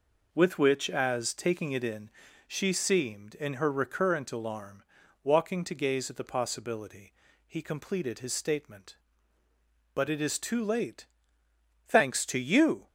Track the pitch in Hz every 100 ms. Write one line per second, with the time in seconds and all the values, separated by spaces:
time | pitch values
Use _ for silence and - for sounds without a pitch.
0 | _ _ _ 147 180 - 139 139 - 147
1 | 131 120 117 - 180 175 160 131 120 107
2 | 107 - - - _ - 196 185 - 190
3 | 127 104 104 - 143 127 151 135 131 -
4 | 190 165 127 123 113 107 101 101 _ -
5 | - _ 131 156 160 185 170 147 139 135
6 | 127 131 127 127 120 - 117 113 101 -
7 | - _ _ _ _ 165 - 151 - 190
8 | 135 110 127 - - 151 - 104 - -
9 | _ _ _ _ _ _ _ _ _ -
10 | 139 151 151 - - 233 208 233 143 -
11 | - _ _ _ _ _ _ _ _ -
12 | 135 - - 127 127 226 320 147 -